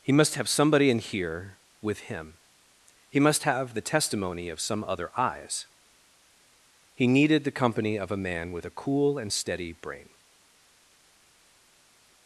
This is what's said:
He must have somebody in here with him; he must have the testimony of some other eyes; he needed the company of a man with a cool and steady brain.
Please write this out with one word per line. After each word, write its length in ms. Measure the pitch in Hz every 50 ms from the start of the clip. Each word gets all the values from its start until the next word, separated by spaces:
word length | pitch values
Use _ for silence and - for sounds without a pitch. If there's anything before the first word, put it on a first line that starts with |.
He 100 | _ -
must 220 | 135 147 151 - -
have 160 | 147 113 -
somebody 400 | - - 147 151 151 143 143 135
in 80 | 120
here 640 | 113 - - - 101 90 82 80 87 95 98 95 _ _ _ _ _
with 300 | - 107 101 - - -
him; 280 | 113 85 78 78 85 _ _ _ _ _ _ _ _ _ _ _ _ _ _ _
he 80 | - 139
must 240 | 143 151 147 -
have 340 | - 151 127 127 135 123 113
the 60 | 110
testimony 680 | - - - 151 - - - 107 95 90 87 87 87
of 140 | 87 82 -
some 240 | - - 110 107 101
other 260 | 80 95 87 87 80 - -
eyes; 480 | 127 113 76 71 71 - - - - _ _ _ _ _ _ _ _ _ _ _ _ _ _ _ _ _ _ _ _ _ _ _ _ _ _
he 100 | - 135
needed 380 | 123 127 139 147 147 156 151 139
the 160 | 139 - -
company 380 | 135 120 104 123 107 107 107
of 120 | 104 95 90
a 140 | 104 98 95
man 300 | 90 87 82 82 87 90
with 120 | 85 82
a 60 | 87
cool 480 | _ - - 139 139 143 143 143 143 143
and 140 | 113 104
steady 420 | - - - 107 90 85 90 85 85
brain. 360 | _ - 78 69 69 71 - _ _ _ _ _ _ _ _ _ _ _ _ _ _ _ _ _ _ _ _ _ _ _ _ _ _ _ _ _ _ _ _ _ _ _ _ _ _ _ _ _ _ _